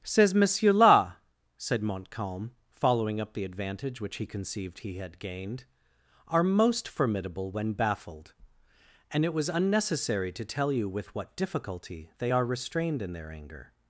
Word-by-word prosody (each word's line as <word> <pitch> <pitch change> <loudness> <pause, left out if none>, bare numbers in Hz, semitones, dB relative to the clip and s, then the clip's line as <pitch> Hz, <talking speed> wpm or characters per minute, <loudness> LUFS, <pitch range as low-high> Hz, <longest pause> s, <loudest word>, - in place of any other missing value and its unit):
"Ces 210 -3 +5
messieurs 200 0 +5
là," 200 - +8 0.4
said 115 -4 -2
Montcalm, 100 +1 -6 0.2
following 110 -5 +1
up 110 0 -8
the 105 - -5
advantage 100 +7 -7
which 100 - -6
he 110 - -5
conceived 95 -2 -8
he 95 -5 -9
had 90 -2 -11
gained, 100 +6 -9 0.6
"are 165 +1 +3
most 220 +6 +3
formidable 95 - -2
when 105 +2 -3
baffled; 90 -8 -3 0.8
and 150 +2 +2
it 170 - -2
was 155 +1 -1
unnecessary 170 - 0
to 115 +2 -9
tell 140 +5 -1
you 115 -6 -1
with 100 +2 -8
what 100 -2 -8
difficulty 90 - -6
they 120 0 -1
are 125 0 +3
restrained 140 +4 -3
in 90 -3 -7
their 80 -2 -11
anger. 75 -1 -16
110 Hz, 155 wpm, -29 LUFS, 95-150 Hz, 0.8 s, là